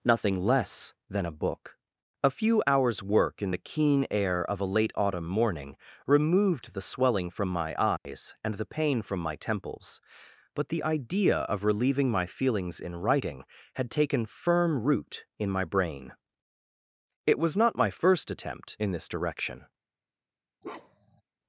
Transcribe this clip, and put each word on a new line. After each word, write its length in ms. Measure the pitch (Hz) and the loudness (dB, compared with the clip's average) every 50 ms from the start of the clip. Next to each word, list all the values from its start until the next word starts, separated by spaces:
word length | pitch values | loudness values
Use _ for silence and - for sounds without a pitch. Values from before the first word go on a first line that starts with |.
| _ | _
Nothing 360 | 123 117 110 - 104 98 92 | 2 2 2 2 0 0 2
less 560 | 90 107 131 131 - - - - - - _ _ _ _ | 2 2 2 2 2 0 -4 -4 -4 -8 _ _ _ _
than 160 | 95 101 90 | -4 -2 -2
a 100 | 85 80 | -2 -4
book. 400 | 78 92 85 73 _ _ - - _ _ _ _ _ _ _ _ _ - | -2 -2 -2 -2 _ _ -20 -20 _ _ _ _ _ _ _ _ _ 0
A 80 | 139 | 0
few 320 | - - 214 220 233 220 - | 0 0 0 2 2 2 2
hours' 360 | 139 139 139 131 123 107 - | 2 2 2 2 2 0 -2
work 400 | 98 98 104 107 87 76 - - | -2 2 4 4 4 2 0 -4
in 100 | 101 95 | -2 -2
the 140 | 92 90 _ | -2 -4 _
keen 420 | - - 156 151 147 143 139 135 - | -8 -2 0 2 4 4 2 2 0
air 320 | - 104 101 92 90 90 85 | 0 0 0 0 0 -2 0
of 160 | - 101 90 | -2 -2 -2
a 120 | 98 95 | -2 0
late 200 | 95 107 110 - - | 2 2 0 0 0
autumn 320 | - 101 101 95 87 82 | 0 0 0 0 -2 -4
morning 500 | 82 95 107 117 110 87 76 69 71 71 _ - - - - - | -2 0 2 2 2 0 -4 -8 -12 -14 _ -20 -20 -20 -14 0
removed 680 | - 143 147 151 156 170 196 208 196 170 127 - - | 2 4 4 4 4 2 4 4 2 0 -2 -6 -8
the 80 | - 107 | -8 -6
swelling 500 | - - - - 127 127 113 98 90 87 | -6 -6 -2 2 2 2 2 2 -2 -2
from 180 | - - 101 92 | -4 -2 -2 0
my 260 | 90 85 80 80 - | 0 -2 -2 -2 -2
eyes 600 | - 107 107 92 82 _ 73 67 - - - - _ - | 0 0 0 0 -2 _ -10 -10 -8 -10 -10 -12 _ -6
and 100 | 110 104 | -6 -4
the 120 | 98 107 | -4 -6
pain 360 | _ - 156 156 151 135 117 | _ -4 -2 0 0 0 -2
from 160 | 101 - 101 90 | -2 -2 -4 -2
my 160 | 82 80 78 | -2 -4 -6
temples, 680 | - - - 110 104 - 76 - - - - - - _ _ - - - - - _ _ _ _ | -6 -4 -4 -4 -4 -4 -8 -10 -8 -10 -10 -10 -12 _ _ -20 -20 -20 -20 -20 _ _ _ _
but 140 | 143 143 _ | -6 -4 _
the 160 | 165 - - | -4 -4 -2
idea 540 | 156 160 151 123 113 175 208 202 147 92 78 | -2 -2 -2 -2 -2 0 2 4 4 4 2
of 260 | 69 - 95 95 98 | 0 -2 -4 0 2
relieving 460 | 107 107 104 123 135 135 139 135 131 | 2 2 4 2 2 2 2 2 2
my 160 | 110 95 90 | 2 0 0
feelings 520 | 90 - - 131 131 113 101 90 87 - - | -2 -4 -2 0 0 0 0 -2 -4 -6 -6
in 160 | - 87 87 | -8 -8 -6
writing 480 | 85 90 110 139 143 - 87 69 65 - _ - - - _ _ | -2 0 2 2 2 0 -4 -8 -8 -14 _ -20 -20 -20 _ _
had 160 | - 127 117 | -6 -4 -2
taken 340 | - 147 151 143 - 123 113 | 0 0 0 2 2 -2 -2
firm 600 | - - - - 175 170 175 175 170 156 123 107 | -4 -8 -4 0 2 2 4 2 2 0 0 2
root 420 | 139 147 101 - _ - - - _ _ | 2 2 0 0 _ -14 -16 -16 _ _
in 140 | _ 107 101 | _ -2 0
my 140 | 95 95 95 | 0 -2 -2
brain. 480 | 80 - 98 92 85 73 67 65 65 - _ _ _ _ _ _ _ _ _ _ _ _ _ _ _ _ _ _ _ _ _ _ | 2 2 0 2 0 -4 -8 -12 -14 -18 _ _ _ _ _ _ _ _ _ _ _ _ _ _ _ _ _ _ _ _ _ _
It 120 | - 151 - | 2 2 2
was 180 | 160 165 151 | 2 0 2
not 200 | 196 226 233 - | 4 2 2 4
my 140 | - 120 101 | 2 0 0
first 400 | - - - 185 185 170 - - | 0 2 4 4 4 4 0 -6
attempt 460 | 95 - - 82 62 - - - - _ | -6 -6 -6 -8 -10 -10 -12 -16 -4 _
in 140 | 107 101 | -2 0
this 160 | 90 82 - - | 0 -2 -4 -6
direction. 600 | - 82 85 85 - - - - 62 65 - _ _ _ _ _ _ _ _ _ _ _ _ _ _ _ _ _ _ _ _ - - - - _ _ _ _ _ _ _ _ _ _ _ _ | -4 -2 -2 -2 -2 -4 -6 -8 -8 -12 -16 _ _ _ _ _ _ _ _ _ _ _ _ _ _ _ _ _ _ _ _ -14 -14 -14 -18 _ _ _ _ _ _ _ _ _ _ _ _